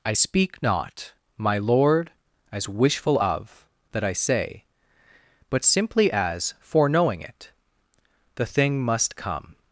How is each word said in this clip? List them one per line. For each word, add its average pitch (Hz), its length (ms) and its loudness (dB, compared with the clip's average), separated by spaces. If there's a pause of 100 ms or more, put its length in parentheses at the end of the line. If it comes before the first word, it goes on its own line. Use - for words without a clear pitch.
I 110 80 0
speak - 520 0
not, - 500 -4 (240)
my 104 200 0
lord, 139 540 2 (400)
as 101 180 -8
wishful 127 500 0
of 95 460 -4 (280)
that 104 120 -4
I 98 80 -2
say, - 520 -4 (880)
but 127 140 -2
simply 214 480 2
as 87 480 -4
foreknowing 147 600 2
it. - 300 -18 (880)
The 123 100 -2
thing 139 340 0
must 113 360 -2
come. - 400 -8 (160)